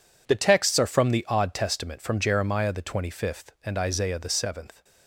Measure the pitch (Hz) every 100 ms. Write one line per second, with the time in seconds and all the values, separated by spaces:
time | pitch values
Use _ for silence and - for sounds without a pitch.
0 | _ _ - - - 196 - - 117 -
1 | 123 117 - 110 98 - 98 - 87 76
2 | - 110 107 101 101 101 104 92 - 101
3 | 90 - 92 78 - _ - 98 92 92
4 | 95 87 85 - 101 87 80 - _ _